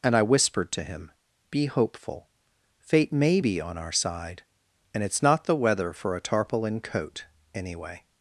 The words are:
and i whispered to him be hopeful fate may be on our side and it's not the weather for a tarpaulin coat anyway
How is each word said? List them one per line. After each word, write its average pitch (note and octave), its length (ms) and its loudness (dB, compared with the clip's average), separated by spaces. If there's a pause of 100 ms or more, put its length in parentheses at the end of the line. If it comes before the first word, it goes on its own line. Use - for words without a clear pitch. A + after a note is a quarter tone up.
and B2 120 4
i A2+ 60 6
whispered G#2+ 520 2
to E2+ 100 -6
him D#2+ 280 -10 (380)
be D3 160 -2
hopeful - 640 -2 (500)
fate - 340 2
may D#3 280 4
be G#2+ 240 0
on E2 160 -8
our E2 160 -10
side E2+ 500 -4 (520)
and G#2+ 80 0
it's - 180 -2
not C#3+ 240 4
the E3 100 2
weather G#2 380 2
for F#2 220 -4
a F2+ 60 -6
tarpaulin A2 600 -2
coat - 460 -6 (260)
anyway F2 540 -10 (140)